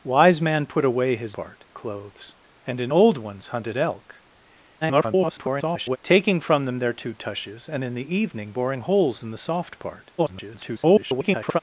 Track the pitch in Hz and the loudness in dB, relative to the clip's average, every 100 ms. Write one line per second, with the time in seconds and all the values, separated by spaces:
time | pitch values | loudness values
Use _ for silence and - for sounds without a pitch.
0 | - 131 175 160 160 156 143 165 135 123 | 2 8 8 8 2 0 0 2 2 2
1 | 131 113 113 - 82 - - - 113 101 | 0 0 -4 -8 -12 -14 -20 -12 -10 -10
2 | 101 - - - _ _ - 127 123 156 | -12 -16 -18 -18 _ _ -8 -4 2 6
3 | 226 143 107 98 - 120 113 113 160 87 | 6 4 -8 -12 -8 -6 -4 -2 -2 -4
4 | - - _ _ _ _ _ _ 160 139 | -14 -20 _ _ _ _ _ _ 2 2
5 | 170 185 170 - - 139 156 170 - 131 | 2 2 0 -2 -4 -2 -2 -4 -2 -4
6 | - 185 190 175 - 147 135 123 123 117 | 4 4 6 0 2 2 2 -2 -2 -2
7 | 123 113 113 101 - 113 - 147 127 120 | -10 -8 -8 -8 -10 -12 -8 -6 -4 -6
8 | 143 185 220 113 104 104 127 135 113 202 | -4 -2 -2 -4 -8 -4 -4 -4 0 2
9 | 156 107 113 110 - 170 170 - 87 - | 2 -2 -10 -8 -4 -4 -6 -10 -12 -12
10 | - - 160 95 101 110 - 113 156 208 | -14 -2 -2 -2 -14 -14 -10 0 4 4
11 | - 127 170 180 - 170 | 4 -2 0 -2 -2 -2